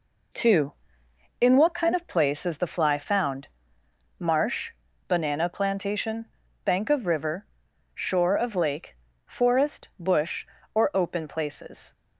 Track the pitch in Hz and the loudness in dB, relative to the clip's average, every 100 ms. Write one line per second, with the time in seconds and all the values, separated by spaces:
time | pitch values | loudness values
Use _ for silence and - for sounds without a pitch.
0 | _ _ _ - 240 180 143 _ _ _ | _ _ _ 0 4 4 2 _ _ _
1 | _ _ _ _ 247 262 330 - 339 349 | _ _ _ _ 4 6 4 2 0 0
2 | - 175 143 135 180 156 170 - 151 147 | -2 0 2 2 -2 -2 -4 0 0 0
3 | - 202 151 135 - _ _ _ _ _ | 0 0 0 -4 -12 _ _ _ _ _
4 | _ _ 170 160 214 - - _ _ _ | _ _ 0 2 0 -4 -10 _ _ _
5 | _ 175 156 147 175 - 196 196 202 208 | _ -2 0 0 -2 -2 -2 -2 -4 -4
6 | 220 226 226 _ _ _ - 180 214 294 | -4 -6 -10 _ _ _ -2 -2 0 0
7 | 196 156 151 175 _ _ _ _ _ - | 0 -2 -2 -6 _ _ _ _ _ -8
8 | - 185 175 202 240 202 156 147 - _ | -2 2 2 0 -2 0 -2 -2 -10 _
9 | _ _ _ - 247 247 294 - - - | _ _ _ 0 2 4 0 -2 -14 -8
10 | 175 170 165 - - - _ 220 226 202 | 0 0 0 -6 -10 -20 _ 0 0 0
11 | 175 170 156 - 151 - - - - _ | -2 -4 -6 -4 -4 -4 -8 -8 -10 _
12 | _ | _